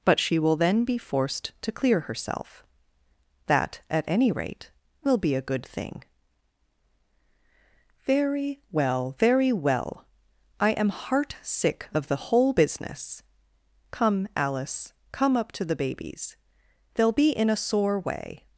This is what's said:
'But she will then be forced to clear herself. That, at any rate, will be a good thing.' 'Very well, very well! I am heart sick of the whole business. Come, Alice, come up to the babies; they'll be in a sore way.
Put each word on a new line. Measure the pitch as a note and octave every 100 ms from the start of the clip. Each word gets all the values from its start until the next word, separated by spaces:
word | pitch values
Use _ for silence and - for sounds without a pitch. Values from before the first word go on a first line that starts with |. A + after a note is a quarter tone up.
'But | - E3+
she | - E3
will | D#3
then | D#3 E3+ G#3+
be | A#3+ B3
forced | - C3+ C3+ - - _
to | -
clear | - C4 F#3+
herself. | - A2+ - - - - _ _ _ _ _ _ _ _ -
That, | C#3+ - - _
at | D#3+ -
any | F#3+ B3+
rate, | - D#2+ - - _ _ _
will | C#4 A#3+
be | E3
a | C3
good | C3+ C3
thing.' | C3+ - - - - _ _ _ _ _ _ _ _ _ _ _ _ _ _ _ _ _ _ _
'Very | - C4+ C#4+ C#4+ C#4 C#4 _
well, | D#3+ C3+ B2+ B2+ C3+
very | A3+ B3+ C4
well! | G#3+ C#3+ B2+ - - _ _ _ _ _ _
I | G#3+
am | - G#3+
heart | - - C4+ D4 -
sick | - - D#3 - -
of | D#3 C#3
the | C#3 -
whole | A#3 C4
business. | C4 D3 - - - - - _ _ _ _ _ _ _
Come, | - A3+ G3 F#3+
Alice, | - C#3 C3+ C#3+ - - _ _
come | - C#4 B3+
up | A3
to | -
the | E3 D#3+
babies; | C3+ - D#2 - - - _ _ _ _ _
they'll | - A3+
be | A3+ D4+
in | - A3
a | G#3+
sore | - G#3 G3+ G3+
way. | - - G1+ - _